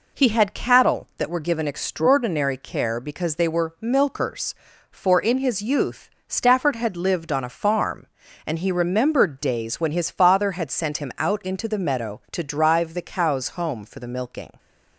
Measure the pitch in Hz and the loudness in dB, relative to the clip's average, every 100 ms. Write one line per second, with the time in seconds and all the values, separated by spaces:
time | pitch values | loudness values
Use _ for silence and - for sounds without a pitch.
0 | _ - 254 220 202 - 233 254 220 113 | _ 2 2 4 0 -2 2 4 4 0
1 | - - 151 170 156 160 151 - - - | -6 -8 -4 -2 -2 -2 -2 -4 -10 0
2 | 160 277 233 156 139 131 - 160 117 117 | 4 4 2 0 0 -2 -6 -2 0 -2
3 | 135 - 175 - 165 165 160 _ 226 262 | -6 -4 -4 0 0 2 -2 _ 0 2
4 | 277 - 117 - - - _ _ _ - | 2 0 -4 -4 -10 -10 _ _ _ -4
5 | 185 180 214 262 262 214 208 277 139 - | 2 4 4 0 0 -2 -2 0 0 -4
6 | - _ _ - 247 254 294 226 233 170 | -20 _ _ 0 2 4 2 0 -4 -2
7 | 185 180 160 139 123 - 202 214 95 58 | 0 0 -2 -4 -4 -2 0 0 -2 -4
8 | - _ - - - 165 190 180 175 196 | -14 _ -20 -14 -6 -2 0 0 2 2
9 | 285 294 185 135 143 120 113 - 160 170 | 2 4 2 0 -2 -2 -4 -2 -2 -2
10 | 165 - 180 190 202 175 170 - 151 147 | -4 4 4 4 0 -4 -6 -4 -4 -4
11 | 139 - 156 208 185 190 220 202 170 131 | -8 -4 -2 -2 -4 -6 -4 -2 -2 -2
12 | 110 107 _ - 147 147 156 165 165 165 | -4 -8 _ -8 -6 0 2 4 0 -6
13 | 170 - 165 135 127 - 170 117 104 - | -6 -2 0 0 -4 -6 -4 -4 -8 -10
14 | 120 123 123 - 85 - _ _ _ | -8 -6 -6 -10 -14 -18 _ _ _